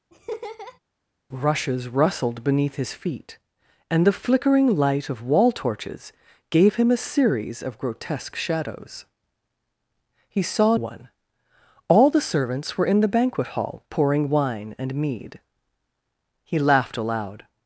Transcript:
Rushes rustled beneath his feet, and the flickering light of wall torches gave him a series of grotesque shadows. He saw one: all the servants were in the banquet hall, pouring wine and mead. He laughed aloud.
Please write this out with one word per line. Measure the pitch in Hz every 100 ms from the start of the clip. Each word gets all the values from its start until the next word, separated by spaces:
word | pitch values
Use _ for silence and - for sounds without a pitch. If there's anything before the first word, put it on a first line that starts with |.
| _ _ - 453 415 453 415 494 _ _ _ _ _
Rushes | 131 147 151 - 127 123
rustled | 127 165 - 123 120
beneath | 131 139 143 -
his | 123
feet, | - 185 135 - - _ _ _ _ _
and | 165 180
the |
flickering | 190 - 254 277 269 269 175
light | 139 143 -
of | 117
wall | 120 156 247
torches | 233 123 107 - - - _ _ _ _
gave | 160 202 -
him | 240
a | 240
series | - - 254 120 110 117
of | - -
grotesque | 127 113 - 143 - -
shadows. | - 160 147 - - - - _ _ _ _ _ _ _ _ _ _ _ _
He | 202
saw | 175 - 214
one: | 196 113 - 123 _ _ _ _ _ _ _ -
all | 180 277
the | 302
servants | - 151 123 127 147 -
were | 175
in | 208
the | 208
banquet | 226 254 - 127 -
hall, | 104 - _
pouring | - 143 147 143
wine | 147 135 110 107 110
and | 131
mead. | 135 151 113 82 - _ _ _ _ _ _ _ _ _ _
He | _ 165
laughed | 143 135 120 -
aloud. | 110 113 101 104 - _